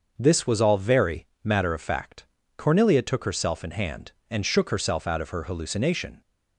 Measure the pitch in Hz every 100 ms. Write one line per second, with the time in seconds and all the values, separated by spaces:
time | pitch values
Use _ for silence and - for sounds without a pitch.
0 | _ - 131 170 - 107 110 101 98 127
1 | 90 78 _ _ 104 104 90 80 - 73
2 | - - _ _ _ - 147 156 233 139
3 | 117 127 107 87 90 82 85 107 87 62
4 | - _ _ 107 95 202 185 98 - 82
5 | - 82 80 90 78 87 78 98 143 180
6 | - - _ _ _